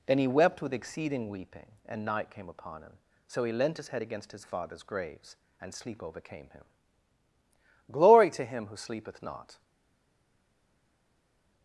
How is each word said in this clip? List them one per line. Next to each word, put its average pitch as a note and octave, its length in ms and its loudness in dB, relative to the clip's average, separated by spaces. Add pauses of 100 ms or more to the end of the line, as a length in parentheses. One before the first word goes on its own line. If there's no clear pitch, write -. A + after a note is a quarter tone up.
Then C3+ 120 4
he C#3 100 4
wept D#3+ 340 4
with C3+ 120 -4
exceeding C3 560 -6
weeping F#2 420 -12 (140)
and A2 180 -8
night G#2+ 260 -2
came F#2+ 200 -14
upon D#2+ 340 -14
him; D#2+ 100 -20 (320)
so - 180 -4
he A#2 80 -2
leant C3+ 260 0
his D3 140 -12
head A#2+ 140 -6
against A2 320 -10
his G#2 120 -16
father's E2+ 380 -8
graves F2+ 540 -8 (240)
and F#2 120 -14
sleep A2 300 -12
overcame D#2 480 -14
him: D2 140 -20 (1300)
Glory F#3 400 10
to C#3 140 -6
him A2+ 220 -8
who G#2 100 -14
sleepeth - 460 -10
not! - 360 -12 (2000)